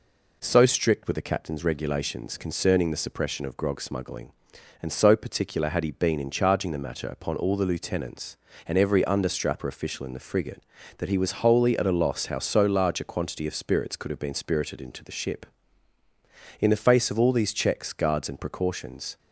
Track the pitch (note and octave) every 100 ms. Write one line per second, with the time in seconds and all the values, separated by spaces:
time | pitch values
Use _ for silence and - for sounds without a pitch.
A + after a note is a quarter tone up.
0 | _ _ _ _ - B2 B2+ - - G#2
1 | - D#2 - - - D#2 E2 D2 D2 D2
2 | C2+ B1 A1+ - E2 - F#2+ F#2 E2+ D2+
3 | - - D2 - C#2 - D2+ C#2 - C2
4 | B1+ A#1+ A1+ _ _ - - - E2 -
5 | G#2 A2 - - F#2+ - D#2 E2+ D#2 -
6 | E2+ D2+ C#2 - F#2+ F#2+ F#2 D2 C2+ B1
7 | - - - D#2 F#2 G2 F#2+ F2 - F2
8 | B1+ - - - _ - - F2+ G2 G2+
9 | - G2+ F#2 - D#2 C#2+ C#2 - D#2 -
10 | C2 B1+ - G2 C#2 - _ - - -
11 | E2+ F#2+ F#2 - A#2 A#2+ A#2+ A#2 F#2+ F2
12 | D#2 - - C2+ - A2 G2+ G2 F#2 E2
13 | - - E2+ - D2+ - - F2+ A1 -
14 | - C#2+ C#2+ C#2 - D#2 C#2+ - B1+ -
15 | - - - - - _ _ _ _ _
16 | _ _ _ - - - G#2+ G#2+ - B2
17 | - G#2+ B2 B2 G#2+ - G#2 - - -
18 | D#2 D2+ D2 C#2 F2+ - F2+ F2 C2 C2
19 | - - _